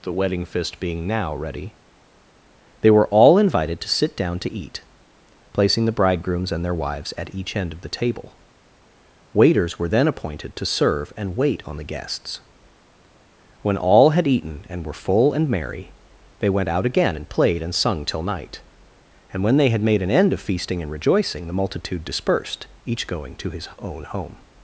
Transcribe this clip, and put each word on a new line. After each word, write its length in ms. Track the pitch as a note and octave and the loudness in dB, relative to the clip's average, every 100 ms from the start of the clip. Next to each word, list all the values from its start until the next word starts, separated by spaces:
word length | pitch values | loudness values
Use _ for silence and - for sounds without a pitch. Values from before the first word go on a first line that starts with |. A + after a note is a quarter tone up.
The 100 | F#2+ | -4
wedding 320 | F2+ F#2+ F2+ | -2 0 -2
fist 340 | F2 F2+ E2+ - | -4 -4 -4 -6
being 260 | F2 E2+ | -6 -4
now 300 | E2+ A2 E2 | -4 -4 -4
ready 400 | D2 D2+ C#2 G2 _ _ _ _ _ _ _ _ _ _ _ | -6 -8 -8 -12 _ _ _ _ _ _ _ _ _ _ _
they 80 | A2 | 6
were 180 | G#2+ - | 6 6
all 280 | G#2 B2+ F#3 | 8 8 8
invited 420 | G3+ G2 D#2 E2+ | 4 0 -2 -6
to 60 | - | -4
sit 300 | - D#3 - | -2 -2 -2
down 220 | F2+ F2 | -4 -2
to 120 | - | -6
eat, 300 | G2 D2 - - _ _ _ _ _ _ | -8 -10 -14 -20 _ _ _ _ _ _
placing 320 | - G2+ - | 2 2 2
the 60 | A2+ | 0
bridegrooms 600 | A2 F#2+ F2+ F2 F2 F#2 | 2 2 2 -2 -2 -2
and 140 | E2+ | -2
their 80 | F2 | -2
wives 400 | F2 C#2+ D2 - | -2 -4 -6 -10
at 160 | - E2 | -10 -8
each 200 | F#2+ F#2 | -8 -6
end 160 | G#2+ F2 | -6 -6
of 100 | E2 | -8
the 80 | - | -12
table 500 | - B2 A2 - - _ _ _ _ _ _ _ _ _ | -4 -2 -2 -12 -20 _ _ _ _ _ _ _ _ _
Waiters 440 | G2+ C3+ C3 E2+ - | 4 6 6 0 -2
were 120 | E2+ | 0
then 200 | A2 D#3 | 2 0
appointed 480 | - D#2+ D2 - | -2 -10 -10 -12
to 100 | - | -8
serve 460 | - - C3+ D2+ D2+ | -6 0 0 0 -6
and 220 | - G2 F#2 | -8 -6 -2
wait 240 | C#3+ G#2+ - | -2 -2 -8
on 100 | D2+ | -10
the 80 | |
guests. 560 | D2 D#2 - - - - _ _ _ _ _ _ _ _ _ _ _ _ | -8 -10 -8 -12 -10 -16 _ _ _ _ _ _ _ _ _ _ _ _
When 140 | G#2 G2 | -2 0
all 340 | F#2 G#2 D3 | 4 8 8
had 160 | D#3 D#3+ | 8 6
eaten 380 | B2+ D#2+ D#2 - | 6 0 -10 -10
and 160 | F2 D#2 | -8 -8
were 80 | |
full 400 | - - G2 C#3 | -8 0 4 4
and 160 | C#3+ D#3 | 2 0
merry 460 | F#2+ C2 A1 F#2+ - _ - - _ | 0 -4 -10 -14 -20 _ -20 -20 _
they 120 | G2+ | 0
went 200 | G2 F2 | 0 0
out 160 | F2 A2+ | 0 0
again 300 | F3+ D3 | 0 0
and 160 | D2+ D#2 | -2 -6
played 340 | - C3 E2+ | 0 2 0
and 100 | E2 | -4
sung 300 | - B2+ E2+ | -2 -2 -2
till 200 | D2 D#2+ | -4 -6
night, 380 | F2 F2+ A#1 - - _ - _ _ _ _ | -4 -6 -10 -18 -20 _ -20 _ _ _ _
and 140 | F#2+ | -2
when 100 | G#2 | 2
they 140 | C#3 C3+ | 4 4
had 120 | A2+ | 2
made 200 | A2 G#2+ | 2 2
an 100 | F#2 | 2
end 220 | C3 G3+ | 2 2
of 80 | F#2 | 0
feasting 400 | - F2+ - F2+ | -4 -4 -4 -6
and 100 | D#2 | -6
rejoicing 560 | D#2 C3 G3 - - E2+ | -2 2 2 0 -8 -6
the 60 | |
multitude 500 | F#2 G2 F#2 - F2+ | -2 -2 -4 -8 -8
dispersed, 640 | D#2+ - - F3 - - - - | -6 -6 -2 -2 -2 -14 -16 -14
each 220 | - A#2 - | -8 -6 -6
going 300 | E2+ C#2 E2+ | -8 -8 -8
to 140 | - | -8
his 180 | E2 - - | -8 -14 -12
own 240 | F#2+ D#2 | -12 -10
home. 360 | D2 G2+ D#2 - - - | -10 -8 -10 -14 -20 -20